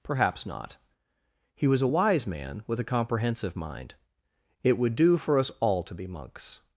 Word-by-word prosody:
"Perhaps - - 0
not. - - -10 0.8
He 145 - +1
was 135 -1 +4
a 130 - +3
wise 170 - +3
man, 75 +1 -8
with 115 +1 -3
a - - -1
comprehensive 115 -4 -2
mind. 75 -7 -10 0.7
It 125 -1 +4
would 120 -2 +1
do 170 +7 +6
for 150 -4 +1
us 135 0 +1
all 100 -6 +2
to 90 - -13
be 90 +2 -9
monks." 80 -9 -12
115 Hz, 175 wpm, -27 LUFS, 90-135 Hz, 0.8 s, do